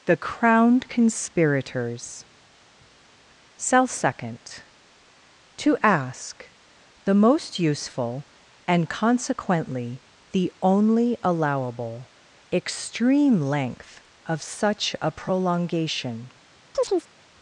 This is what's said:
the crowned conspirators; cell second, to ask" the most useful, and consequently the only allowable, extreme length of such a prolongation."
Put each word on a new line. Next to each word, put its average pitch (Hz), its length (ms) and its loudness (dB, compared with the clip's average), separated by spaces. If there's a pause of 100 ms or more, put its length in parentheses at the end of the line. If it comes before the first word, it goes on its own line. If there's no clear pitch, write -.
the 165 120 2
crowned 233 720 2
conspirators; 139 1400 0 (1300)
cell 254 280 4
second, - 760 -6 (960)
to 294 260 2
ask" 147 680 -2 (560)
the 196 80 2
most 220 460 4
useful, 143 680 -2 (420)
and 175 220 2
consequently 160 1120 -2 (300)
the 185 220 0 (100)
only 220 600 2
allowable, 127 840 -2 (440)
extreme 247 880 2
length 139 600 -4 (240)
of 165 160 -4
such - 600 -4
a 156 100 -2
prolongation." 165 1200 -4 (1120)